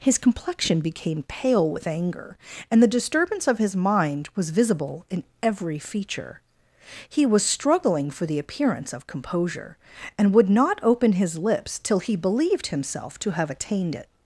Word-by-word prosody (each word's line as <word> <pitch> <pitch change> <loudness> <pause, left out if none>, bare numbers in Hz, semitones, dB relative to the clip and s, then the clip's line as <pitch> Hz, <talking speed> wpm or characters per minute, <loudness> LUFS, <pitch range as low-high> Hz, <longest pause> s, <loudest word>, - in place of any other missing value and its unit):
His 265 -3 +4
complexion 245 - +1
became 160 -2 -5
pale 250 - +2
with - - -7
anger, 170 +1 -5 0.4
and 230 0 +7
the 240 - +9
disturbance 315 - 0
of 250 -4 +3
his 210 -3 0
mind 180 -7 +1
was 190 -5 -2
visible 170 -5 0
in 180 -4 -4 0.2
every 195 -9 -1
feature. 200 +6 -8 0.7
He 300 - +1
was 210 -7 +4
struggling 200 - +2
for 145 +5 -5
the 155 -3 -3
appearance 260 - -3
of 120 +3 -11
composure, 165 +3 -5 0.4
and 200 -1 +4
would 230 -2 +7
not 270 - +4
open 235 -1 +4
his 180 -3 -1
lips 210 +6 -2
till 205 -3 +1
he 210 +5 -2
believed 255 - 0
himself 140 -3 -6
to 210 - -2
have 165 -5 -2
attained 180 +3 -3
it. - - -12
195 Hz, 165 wpm, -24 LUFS, 165-235 Hz, 0.7 s, the